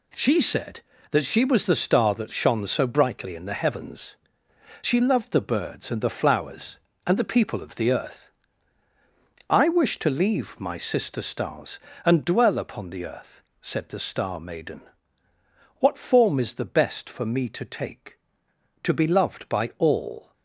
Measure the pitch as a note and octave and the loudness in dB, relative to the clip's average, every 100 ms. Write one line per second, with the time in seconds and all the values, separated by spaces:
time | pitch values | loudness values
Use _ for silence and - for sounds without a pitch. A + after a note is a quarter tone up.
0 | _ - - D#4+ - A#2 - - _ _ | _ -2 2 4 4 0 -4 -16 _ _
1 | _ D3+ C#3+ G#3+ C4 B3+ - D#3 - C3 | _ 0 2 2 4 2 2 0 4 4
2 | A2 G2+ G#2+ - C#3+ A2+ G2+ - C3 C3 | 4 0 -4 0 2 2 -2 -2 0 2
3 | B2+ G#2+ F#2+ E2 F#2 F#2 D#3+ G2+ - - | 2 0 -10 -8 -8 -2 -2 -2 -12 -14
4 | - _ _ _ _ _ - - - A#3+ | -16 _ _ _ _ _ -20 -8 0 2
5 | B3 B3+ - D3 - A2 D#2+ - - A2 | 4 2 2 0 2 -2 -2 -10 -6 -2
6 | A2+ - D3 A2+ - - - - _ _ | -2 2 2 2 -2 -12 -14 -16 _ _
7 | - G3 - B3 A3 G2+ F#2 - A#2 B2 | 0 0 2 2 2 -2 -8 -2 0 0
8 | - - - _ _ _ _ _ _ _ | -4 -14 -20 _ _ _ _ _ _ _
9 | _ _ _ _ _ D#3 D#4+ E4+ C4+ - | _ _ _ _ _ 2 4 2 0 0
10 | D#3 C3+ G3+ F#3+ G2 - F#2 F2 - C#3 | -2 0 0 0 -4 -8 -8 -6 -4 -4
11 | - - - - G2 D2+ - - - - | -4 -8 -8 -6 -6 -6 -14 -18 -18 -4
12 | - E3+ C3 G3 A#3+ B2+ F#2 - F#2 F2 | 2 2 2 2 4 2 -6 -10 -8 -8
13 | E2+ - - - _ _ - A2 - G#2 | -8 -10 -18 -20 _ _ -6 -6 -6 -8
14 | - - F#2+ F2 E2+ E2+ E2+ D#2+ - _ | -4 -4 -4 -6 -8 -10 -10 -14 -16 _
15 | _ _ _ _ _ _ _ _ C#4 - | _ _ _ _ _ _ _ _ 0 0
16 | - B3 A3 C#3 A#2 - G2+ D#3+ C#3 - | 4 6 6 2 -2 -4 0 2 2 -2
17 | - - A2+ B2+ B2 - A#2 - B2+ - | -14 -6 -2 -2 -4 -8 -12 -8 -8 -10
18 | - _ _ _ _ _ _ _ - C3+ | -20 _ _ _ _ _ _ _ -2 0
19 | D#3+ F#3 D3+ - - G#2 A2+ - D#3+ G#2+ | 2 4 2 -4 -4 -2 -2 0 2 2
20 | B1 A#1+ _ _ | -2 -12 _ _